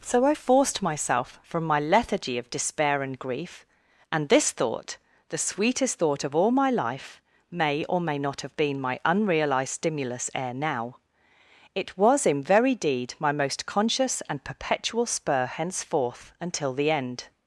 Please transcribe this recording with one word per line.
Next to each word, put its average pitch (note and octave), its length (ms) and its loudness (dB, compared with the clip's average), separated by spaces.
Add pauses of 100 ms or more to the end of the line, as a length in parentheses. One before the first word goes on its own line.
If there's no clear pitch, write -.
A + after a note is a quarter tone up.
So B3 240 2
I D4 100 4
forced C4 480 4
myself D3 640 -2
from E3 220 -4
my D3+ 140 2
lethargy E3 580 2
of A#2+ 120 -6
despair C#3+ 520 0
and C3+ 180 -6
grief; C3+ 460 -8 (440)
and D3+ 200 -2
this - 200 6
thought, - 460 -4 (320)
the E3 100 -6
sweetest A#3+ 640 -2
thought D3 240 0
of C3+ 100 -4
all F#3+ 180 4
my C4+ 200 2
life, C#3 480 -4 (320)
may D#3 320 0
or F3+ 160 0
may D#3 180 -2
not C#3+ 220 -4
have - 160 -12
been C#3+ 240 0
my B2+ 240 -4
unrealized D#3 720 2
stimulus C#3 600 -4
ere B2+ 200 -4
now; C3 420 -4 (800)
it - 220 -6
was B3 280 4
in C#3+ 160 2
very A3+ 340 4
deed B2+ 440 -2
my D3 140 2
most C#3 340 -2
conscious A3+ 640 0
and - 140 -6
perpetual - 640 -4
spur C3 380 0
henceforth D3+ 960 -4
until D#3 340 -4
the C#3+ 180 2
end. B2+ 380 -4 (180)